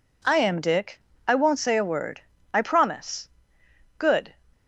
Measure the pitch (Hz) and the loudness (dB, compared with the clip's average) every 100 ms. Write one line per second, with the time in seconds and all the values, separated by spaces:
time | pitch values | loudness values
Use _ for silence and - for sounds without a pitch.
0 | _ _ 254 320 214 170 160 170 202 - | _ _ 0 2 2 0 0 -2 -2 -20
1 | _ _ - 262 302 285 247 220 196 156 | _ _ -2 2 2 0 0 0 0 -4
2 | 120 - _ _ _ 208 226 339 254 131 | -6 -12 _ _ _ -4 2 2 2 -2
3 | - - - _ _ _ _ _ _ _ | -12 -14 -14 _ _ _ _ _ _ _
4 | 311 196 - _ _ _ | 2 2 -2 _ _ _